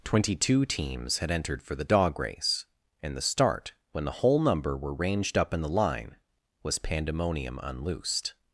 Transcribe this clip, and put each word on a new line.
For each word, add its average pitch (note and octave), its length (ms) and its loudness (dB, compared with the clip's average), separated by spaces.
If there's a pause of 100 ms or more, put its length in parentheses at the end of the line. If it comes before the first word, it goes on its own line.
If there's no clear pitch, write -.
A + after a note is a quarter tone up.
Twenty G#2 320 2
two C3+ 300 4
teams B1+ 540 -4
had D#2+ 100 -2
entered D#2 320 -2
for - 140 -6
the C#2 80 -6
dog F#2 360 4
race, - 460 -4 (380)
and D2+ 160 -6
the B2+ 40 -6
start, - 520 0 (180)
when - 140 -4
the - 180 -4
whole C#3 160 6
number D2+ 360 2
were C#2+ 180 -6
ranged F#2+ 420 -2
up F2+ 160 2
in E2 80 -2
the D#2 80 -2
line, D2+ 480 0 (460)
was - 160 -4
pandemonium D#2 840 -2
unloosed. C#2 720 -6 (200)